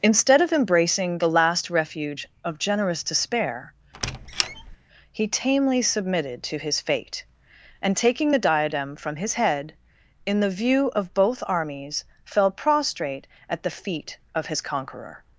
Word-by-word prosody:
Instead 225 +7 +7
of 350 -1 +2
embracing 180 - +3
the 170 -1 +3
last 165 +1 +3
refuge 155 -4 -2 0.2
of 170 -3 -5
generous 195 -3 0
despair, 220 +9 -1 1.4
he 215 -1 -2
tamely 265 +2 +2
submitted 180 - 0
to 155 - -5
his 150 0 -1
fate; - - -3 0.6
and 195 0 +2
taking 250 +8 +3
the 275 - +5
diadem 150 - +1
from 150 0 -7
his 215 +7 -2
head, 155 -9 0 0.5
in 200 +1 +1
the 200 -1 +2
view 255 +8 +2
of 200 -3 -2
both 200 +6 +2
armies 150 -4 -3 0.2
fell 195 -2 +2
prostrate 290 - 0 0.2
at - - -5
the - - -1
feet - - -7 0.2
of - - -3
his - - -2
conqueror. - - -8
190 Hz, 140 wpm, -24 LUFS, 155-230 Hz, 1.4 s, Instead